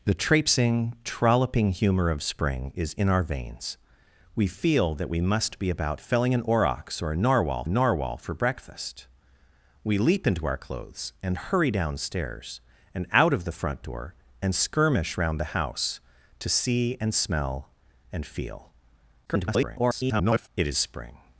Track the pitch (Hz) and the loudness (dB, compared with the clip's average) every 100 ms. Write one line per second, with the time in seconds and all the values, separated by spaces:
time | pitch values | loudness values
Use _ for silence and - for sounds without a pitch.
0 | - 95 - 156 151 - 120 117 117 117 | 0 0 2 2 4 2 4 2 -2 -6
1 | - - 117 123 127 120 104 92 101 92 | -12 2 4 4 4 4 2 4 4 4
2 | 85 73 - - 73 65 67 - 80 - | 2 0 -4 -2 -2 -2 -6 -4 -6 0
3 | 98 92 80 69 58 58 - - _ _ | 2 2 2 -4 -6 -10 -12 -12 _ _
4 | _ _ _ - 98 - 170 143 87 73 | _ _ _ 0 0 2 2 4 2 0
5 | 78 85 90 110 - - 95 82 76 73 | -2 0 2 0 -2 -4 -4 -2 -4 -4
6 | - 120 123 123 113 113 85 62 - - | 0 0 2 0 2 2 2 0 -8 -6
7 | 80 78 120 131 80 64 67 107 131 85 | -2 0 2 2 2 -2 0 2 2 2
8 | 64 60 - 76 120 135 - - - - | -2 -6 -8 -2 -2 -2 -14 -14 -14 -14
9 | - _ _ _ _ _ _ _ 107 101 | -20 _ _ _ _ _ _ _ 0 4
10 | 123 196 - 85 76 67 - 62 52 - | 4 4 2 2 0 -4 -6 -8 -8 -12
11 | - _ 95 90 - 185 151 101 78 71 | -12 _ -4 -4 0 2 2 2 -2 -4
12 | - 95 65 55 - - _ _ _ - | -6 -4 -6 -8 -14 -16 _ _ _ -8
13 | 90 110 165 123 90 - 76 67 - 60 | 0 4 4 2 -4 -4 -4 -4 -8 -8
14 | 62 - _ - 95 90 - - 156 117 | -10 -16 _ -4 -2 0 -2 2 2 2
15 | 82 - 82 78 78 95 69 - - - | 0 -2 0 0 -2 -2 -4 -4 -8 -8
16 | _ _ _ - - - - 120 120 - | _ _ _ -10 -4 -2 0 0 0 0
17 | 110 - - 78 67 67 - _ _ _ | -2 0 0 0 -2 -4 -10 _ _ _
18 | - 87 73 - 60 50 - _ _ _ | -8 -8 -6 -6 -8 -10 -18 _ _ _
19 | _ _ - 98 90 110 113 110 120 - | _ _ -4 -2 0 0 -2 0 0 0
20 | 127 110 101 113 - - 76 67 - 65 | 0 2 2 0 -2 -2 -2 -2 -4 -8
21 | 58 58 - | -14 -18 -20